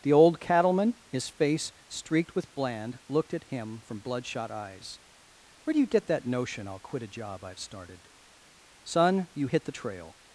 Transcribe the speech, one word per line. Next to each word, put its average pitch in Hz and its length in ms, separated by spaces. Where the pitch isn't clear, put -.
The 143 100
old 160 260
cattleman, 185 560
his 131 200
face 151 440
streaked - 460
with - 220
bland, 123 520
looked 151 260
at 165 120
him 113 360
from 110 180
bloodshot 123 500
eyes. 101 500
"Where 311 100
do 302 60
you 262 80
get 214 200
that 143 180
notion 123 420
I'll 98 120
quit 127 240
a 113 40
job 98 360
I've 92 160
started, 90 500
son? 180 500
You 143 140
hit 151 200
the - 80
trail. 87 440